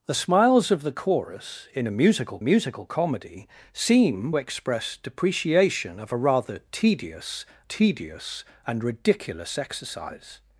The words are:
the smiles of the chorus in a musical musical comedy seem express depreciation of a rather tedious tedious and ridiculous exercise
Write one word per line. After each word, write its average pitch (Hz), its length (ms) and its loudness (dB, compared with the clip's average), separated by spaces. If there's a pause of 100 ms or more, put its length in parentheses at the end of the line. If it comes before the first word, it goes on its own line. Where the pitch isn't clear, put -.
the 143 80 -2
smiles 220 560 4
of 165 100 2
the 147 100 -4
chorus - 800 -4
in 127 120 -2
a 110 60 -2
musical 117 480 2
musical 123 460 0
comedy 123 640 -4 (240)
seem 160 640 4
express - 640 -4
depreciation 170 1000 0
of 107 140 -10
a 123 60 -2
rather 123 560 0
tedious 120 760 -2 (220)
tedious - 760 -2 (220)
and 113 160 -4
ridiculous 120 760 -4
exercise - 840 -12 (180)